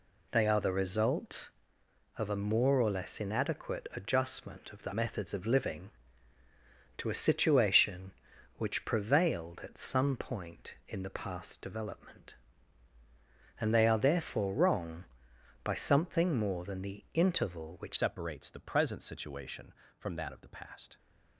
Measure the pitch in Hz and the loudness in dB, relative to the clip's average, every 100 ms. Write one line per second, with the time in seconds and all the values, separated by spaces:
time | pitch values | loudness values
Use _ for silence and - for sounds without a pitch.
0 | _ _ _ 117 107 107 95 95 92 101 | _ _ _ 2 4 4 2 0 0 2
1 | 113 165 247 - - _ _ _ _ _ | 2 2 -4 -10 -10 _ _ _ _ _
2 | _ - 101 101 104 110 131 135 113 95 | _ -6 -2 0 2 2 4 4 4 0
3 | 90 - 101 110 139 151 - 95 - - | -4 -4 -2 0 0 -2 -4 -6 -6 -8
4 | 95 131 131 - - 90 - 110 - 95 | 0 0 2 -4 -8 -14 -14 -10 -6 -2
5 | 117 - 95 95 104 131 90 78 95 - | -2 -2 -4 -2 2 2 0 -8 -12 -20
6 | - - - _ - - - - - - | -20 -20 -20 _ -20 -20 -20 -20 -18 -6
7 | 117 101 - 151 - 139 104 - - 90 | -2 2 2 4 4 6 6 6 4 -2
8 | 95 - _ - - - 107 - - 113 | -12 -16 _ -20 -20 -4 -4 -2 -2 -2
9 | 104 143 180 95 82 87 - - - 131 | 2 4 4 0 -6 -12 -12 -6 0 2
10 | 139 131 - 107 85 87 - - - 101 | 2 0 -4 -6 -6 -10 -14 -14 -8 -6
11 | 92 - 101 90 - - 101 104 107 - | -4 -6 -6 -6 -6 -10 -8 -6 -6 -8
12 | - - - - - _ _ _ - - | -16 -20 -20 -20 -20 _ _ _ -20 -20
13 | - - _ - - - 110 113 113 113 | -20 -20 _ -20 -20 -4 2 4 6 6
14 | 131 170 - 120 98 104 180 107 82 82 | 4 2 0 -2 0 2 2 2 -2 -10
15 | - - - - - - - 98 - 147 | -14 -20 -20 -20 -20 -8 -4 0 4 4
16 | 175 - 180 135 104 90 90 95 98 101 | 4 0 2 2 0 -2 -4 -6 -6 -8
17 | _ - 185 - 98 85 80 87 - - | _ 2 2 2 -2 -2 -10 -10 -6 -2
18 | 113 - 85 73 - - - 143 151 98 | -2 -2 -6 -4 -8 -10 -4 0 0 -2
19 | - 76 76 69 65 - 57 - - _ | -6 -6 -8 -8 -8 -10 -14 -20 -20 _
20 | - 85 76 69 - - - - - - | -6 -4 -6 -8 -16 -16 -16 -14 -16 -18
21 | _ _ _ | _ _ _